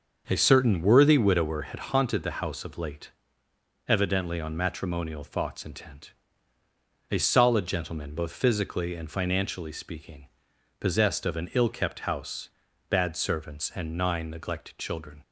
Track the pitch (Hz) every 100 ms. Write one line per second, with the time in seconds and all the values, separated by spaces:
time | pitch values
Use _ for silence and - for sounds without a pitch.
0 | _ _ - 98 - 131 131 90 90 127
1 | 143 151 101 87 78 76 - - - 135
2 | 131 98 80 78 85 76 85 85 80 76
3 | - _ _ _ _ _ _ _ - 104
4 | 98 95 87 85 78 80 92 - 92 87
5 | 82 76 71 92 76 - 80 71 - 71
6 | - _ _ _ _ _ _ _ _ _
7 | _ 98 - 135 123 117 87 87 80 80
8 | 73 76 82 - 123 107 95 95 87 85
9 | 82 98 90 92 98 - 80 76 - 80
10 | - 71 69 _ _ _ _ _ 98 87
11 | 104 - 92 87 87 123 120 - 85 -
12 | - 76 69 - - _ _ _ _ 92
13 | 90 78 - 82 78 73 - - 82 85
14 | 90 85 80 82 - 85 - - - 80
15 | - 76 -